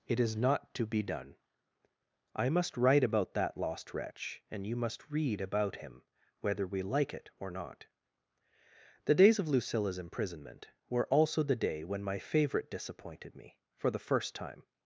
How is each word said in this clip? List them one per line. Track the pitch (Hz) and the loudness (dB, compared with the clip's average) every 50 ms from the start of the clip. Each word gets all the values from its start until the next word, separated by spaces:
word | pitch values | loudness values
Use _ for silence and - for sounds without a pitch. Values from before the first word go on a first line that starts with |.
| _ | _
It | - 123 117 | -2 2 2
is | 120 110 110 | 2 2 2
not | 107 117 127 143 - - _ _ | 2 2 2 2 2 -2 _ _
to | - 117 | -4 -4
be | 110 113 107 104 | 0 0 0 0
done. | 98 85 69 - - - _ _ _ _ _ _ _ _ _ _ _ _ _ _ _ _ _ _ _ _ | 0 -4 -6 -6 -12 -18 _ _ _ _ _ _ _ _ _ _ _ _ _ _ _ _ _ _ _ _
I | - 117 135 | -2 0 2
must | 156 175 170 - - | 2 0 0 -2 0
write | 123 123 127 139 147 131 | 4 6 6 6 6 4
about | 113 110 107 95 - _ | 4 2 0 0 0 _
that | 104 95 85 - | -2 -2 -2 -2
lost | 87 90 80 82 - - - - | -4 -4 -4 -4 -6 -10 -8 -8
wretch, | 80 67 - - - - - - - _ _ | -6 -6 -8 -10 -10 -12 -12 -12 -14 _ _
and | - 101 98 | -8 -6 -4
you | 104 117 | -4 -2
must | 120 120 113 - - - - | -2 -2 -4 -4 -8 -12 -6
read | 147 151 156 131 107 92 | -4 -2 0 0 0 -2
about | 98 95 98 104 107 98 - | -2 -2 0 0 0 0 -2
him, | - - 67 60 62 _ _ _ _ _ _ _ _ | -8 -12 -12 -14 -18 _ _ _ _ _ _ _ _
whether | - 104 101 98 98 | -2 -2 0 0 -2
we | 90 101 95 | -2 -2 -2
like | 92 95 117 143 147 - - | -2 0 0 0 0 0 -4
it | - _ - _ _ | -12 _ -16 _ _
or | 98 95 | -10 -8
not. | 87 92 87 65 - _ - _ _ _ _ _ _ _ _ _ _ _ _ _ _ _ _ _ - - - - - _ _ | -6 -6 -8 -8 -10 _ -20 _ _ _ _ _ _ _ _ _ _ _ _ _ _ _ _ _ -20 -20 -20 -20 -20 _ _
The | - 151 | 2 6
days | 151 190 220 220 208 | 8 8 8 8 4
of | 175 | 0
Lucilla's | 156 143 127 - - - 113 104 98 92 | 2 2 2 2 2 -2 0 0 0 -2
imprisonment, | 90 90 87 - - 110 92 87 78 71 64 57 50 - - _ _ _ _ | -4 -8 -6 -4 -4 -4 -4 -4 -10 -12 -14 -16 -16 -20 -20 _ _ _ _
were | 120 120 - | -2 -2 0
also | - 135 147 160 151 - 160 | 2 4 4 4 4 2 -2
the | 147 139 127 | 0 0 0
day | 110 107 90 80 78 80 | 0 0 -2 -2 -4 -4
when | 87 101 98 101 | -4 -4 -4 -2
my | 98 98 101 | -4 -4 -6
favorite | - - - 156 151 - - 95 - _ | -6 0 2 2 2 4 0 -2 -2 _
disappointed | - 90 - - - - - 85 80 - - 80 _ | -10 -8 -8 -10 -12 -12 -14 -14 -14 -12 -16 -16 _
me, | - 53 53 _ _ _ _ _ | -16 -20 -20 _ _ _ _ _
for | _ - 131 | _ -2 -2
the | 107 104 | -2 -2
first | - - 135 120 - - _ | -2 0 0 0 0 -4 _
time. | - 90 71 - - - _ _ _ _ | -10 -12 -12 -12 -16 -20 _ _ _ _